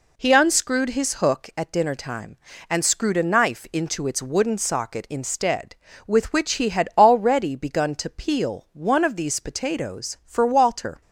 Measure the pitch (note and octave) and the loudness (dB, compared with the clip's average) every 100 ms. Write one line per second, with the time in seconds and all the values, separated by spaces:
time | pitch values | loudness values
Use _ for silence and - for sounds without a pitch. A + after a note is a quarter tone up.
0 | _ _ B3+ C4 D#4+ - - B3+ C4 B3 | _ _ 4 6 6 2 0 -2 -2 -2
1 | C#4 - D#3 C3+ - - E3 F3 D#3+ C3+ | -4 0 0 0 -6 -10 -4 -2 -2 -4
2 | C3+ A#2 A2 - - - - E3+ E3 - | -8 -10 -12 -20 -20 -20 -4 -2 0 0
3 | A3 F3 E3+ G#3+ G#3+ A#2 - D#3+ D#3+ - | 0 0 2 4 2 -2 -6 -6 -4 -4
4 | C#3 - C3 E3 A3 G#3+ - C#3 A2+ A2+ | -4 -4 -2 0 0 0 -2 -2 -4 -10
5 | - C#3+ C3 - F#3 C#3 - - _ - | -8 -8 -6 -2 -2 -2 -6 -20 _ -20
6 | - A3 - D#4 D#4 - A#3 F#3 E3+ - | 0 0 2 -2 -2 -2 -2 0 0 6
7 | G#3+ A#3+ G#3+ C4+ F3 C3+ C#3+ D#3+ D3+ D3 | 8 8 2 0 -2 -6 -4 -2 -2 -4
8 | E3 - - C#4+ C#3+ G#2 _ D3 E3+ C#4+ | -10 -8 -4 -2 -2 -4 _ -8 0 2
9 | E4+ F#3 D3+ - - - C4+ D4+ A#2+ G2 | 2 -2 -4 -6 -8 -6 -6 -4 -6 -8
10 | - - _ - A#3+ C4 B3 A3+ - - | -12 -14 _ 0 2 4 4 2 -10 -12
11 | _ | _